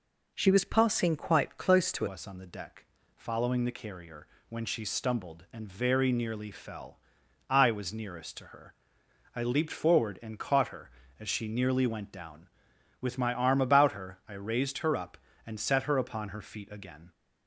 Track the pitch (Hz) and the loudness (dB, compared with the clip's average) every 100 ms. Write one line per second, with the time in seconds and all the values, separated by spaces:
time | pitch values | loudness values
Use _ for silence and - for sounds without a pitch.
0 | _ _ _ - 196 190 - - 226 - | _ _ _ 2 4 4 4 4 4 2
1 | 175 156 - 160 - - - 185 - - | 0 0 2 2 2 -4 4 4 4 -4
2 | 101 95 - 92 92 95 82 - _ _ | -4 -4 -10 -12 -12 -10 -12 -14 _ _
3 | _ _ - 113 123 123 120 - 107 92 | _ _ -4 0 2 2 -2 -4 -10 -10
4 | 82 78 - _ _ 113 113 - 107 - | -12 -16 -18 _ _ -8 -6 -6 -6 -4
5 | 131 120 92 85 - 117 107 92 123 131 | -2 -2 -4 -14 -16 -12 -12 -2 0 2
6 | 131 120 117 110 104 - - 85 65 - | 2 0 -2 -6 -8 -12 -12 -12 -12 -16
7 | _ _ _ _ _ 135 127 107 92 110 | _ _ _ _ _ 4 6 2 -4 -6
8 | 107 87 - - 92 76 - _ _ _ | -8 -8 -12 -14 -16 -20 -20 _ _ _
9 | _ _ _ 123 120 131 156 - 160 170 | _ _ _ -4 0 0 0 0 4 6
10 | 107 95 113 110 - 139 127 80 76 - | 4 -6 -10 -10 2 2 2 -4 -18 -20
11 | - _ 107 - 110 113 127 131 127 110 | -20 _ -6 -4 -2 0 0 2 0 -2
12 | 98 95 82 76 87 _ _ _ _ _ | -8 -12 -14 -16 -20 _ _ _ _ _
13 | 123 120 120 123 127 139 127 139 143 101 | -6 0 0 2 4 4 6 6 6 2
14 | 92 92 - 101 101 120 135 - 160 120 | -12 -14 -12 -8 -2 0 -2 -2 -2 -2
15 | 90 - _ _ - 110 - 135 139 139 | -4 -12 _ _ -10 -8 0 0 2 0
16 | 120 110 104 104 - 110 98 104 95 76 | 0 -6 -6 -8 -10 -12 -10 -12 -12 -16
17 | 85 _ _ _ | -18 _ _ _